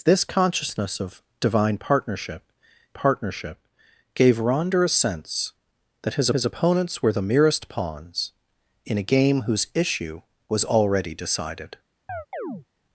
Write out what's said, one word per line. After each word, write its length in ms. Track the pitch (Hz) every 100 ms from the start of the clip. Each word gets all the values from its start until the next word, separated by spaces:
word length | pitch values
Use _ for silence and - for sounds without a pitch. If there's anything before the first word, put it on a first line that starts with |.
This 200 | - 185
consciousness 760 | - - 185 - 143 - 98 -
of 220 | 95 - _ _
Divine 400 | 117 107 107 104
partnership 640 | - 139 - 95 - 80 _ _ _ _ _
partnership 640 | - 139 - 101 - 85 - _ _ _ _ _
gave 220 | - 127 113
Ronder 460 | 113 139 175 185
a 60 | 180
sense 640 | - 113 82 - - - _ _ _ _ _
that 140 | -
his 160 | - 123
his 160 | 127 117
opponents 560 | - 170 180 180 -
were 100 | 117
the 100 | 104
merest 460 | 98 131 156 - -
pawns 640 | - 87 76 85 - - _ _ _ _ _ -
in 120 | 101
a 140 | 101
game 300 | 135 135 139
whose 260 | 110 107 -
issue 480 | 165 175 - 80 82 _ _ _
was 160 | 107
already 500 | - 113 104 98 90
decided. 640 | 78 87 - 80 80 80 - _ _ - 698 587 622 392 202 - _ _